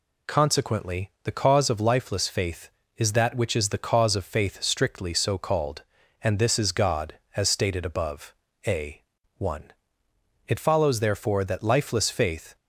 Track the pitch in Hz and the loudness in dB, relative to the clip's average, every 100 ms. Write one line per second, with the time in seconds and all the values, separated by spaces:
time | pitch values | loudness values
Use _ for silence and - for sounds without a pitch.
0 | _ _ - - 147 - - 107 90 90 | _ _ -2 2 2 2 0 -4 -2 -6
1 | 98 _ - - 135 139 131 104 110 127 | -6 _ -10 0 4 4 2 0 2 2
2 | - 92 - - 87 - - _ _ - | 0 -4 -2 -2 -4 -6 -18 _ _ -2
3 | 110 113 117 123 117 120 104 117 - 117 | 0 2 0 0 0 0 0 -4 2 4
4 | 113 101 - 113 98 - - - 131 - | 4 0 -2 -2 -2 -2 -4 0 -2 -2
5 | 90 85 - 95 - 92 73 76 _ _ | -4 -2 -2 -2 0 -2 -2 -8 _ _
6 | _ _ 113 101 117 - 101 - 98 78 | _ _ -2 2 2 2 0 2 2 0
7 | 78 - _ - 98 - 101 90 85 87 | -4 -12 _ -2 0 0 0 -2 -4 -4
8 | 80 73 - _ _ _ - 87 76 - | -4 -6 -16 _ _ _ -4 -2 -4 -12
9 | _ _ _ _ 95 76 - _ _ _ | _ _ _ _ -6 -6 -12 _ _ _
10 | _ _ _ _ - 117 - 160 151 117 | _ _ _ _ -6 -2 2 4 2 2
11 | 110 101 110 98 95 92 107 135 - 117 | 0 0 0 0 0 -2 2 2 2 -2
12 | - - 104 80 - - | 0 0 0 0 -12 -20